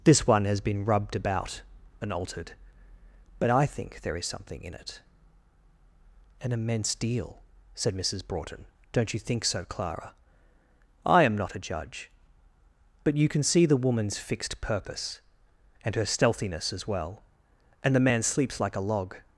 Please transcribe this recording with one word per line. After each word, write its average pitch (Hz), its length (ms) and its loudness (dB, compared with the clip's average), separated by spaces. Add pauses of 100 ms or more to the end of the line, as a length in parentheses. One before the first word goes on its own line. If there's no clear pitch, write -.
This 156 220 8
one 104 200 6
has 101 160 0
been 101 240 -2
rubbed 104 300 2
about 95 460 -2 (380)
and 104 120 -6
altered, 87 420 -6 (840)
but 120 140 0
I 135 160 4
think - 340 -10
there 82 160 -4
is - 80 -6
something - 380 -10
in 82 100 -12
it." - 280 -16 (1400)
"An 123 100 -2
immense 113 440 -2
deal," 113 480 -4 (320)
said - 180 -2
Missus 92 300 -6
Broughton. - 420 -8 (280)
"Don't 117 200 0
you 110 60 -4
think 117 260 -4
so, 90 180 -2
Clara?" - 520 -8 (920)
"I 175 160 8
am 110 160 4
not 95 160 -4
a 90 120 -10
judge." - 440 -8 (920)
"But 151 120 2
you 147 140 4
can 147 140 2
see 170 240 6
the 135 160 4
woman's 113 340 0
fixed - 420 -6
purpose; - 640 -6 (640)
and 110 80 0
her 107 140 0
stealthiness 110 680 0
as 90 140 -8
well; 90 340 -4 (600)
and 135 120 4
the 127 120 6
man 120 180 4
sleeps - 380 -2
like 101 160 -2
a 98 140 -2
log. 95 260 -2 (200)